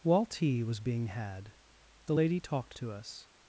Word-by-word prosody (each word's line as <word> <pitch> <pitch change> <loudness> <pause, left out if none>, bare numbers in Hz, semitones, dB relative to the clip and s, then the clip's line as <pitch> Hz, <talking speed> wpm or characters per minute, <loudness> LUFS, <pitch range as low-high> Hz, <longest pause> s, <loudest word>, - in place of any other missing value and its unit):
While 175 +6 +7
tea 140 - +1
was 115 -1 -2
being 115 +1 -1
had, 100 -1 -8 0.6
the 155 - +3
lady 160 +3 +5
talked 140 -8 -4
to 120 -3 -6
us. 105 +2 -11
120 Hz, 170 wpm, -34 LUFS, 110-160 Hz, 0.6 s, While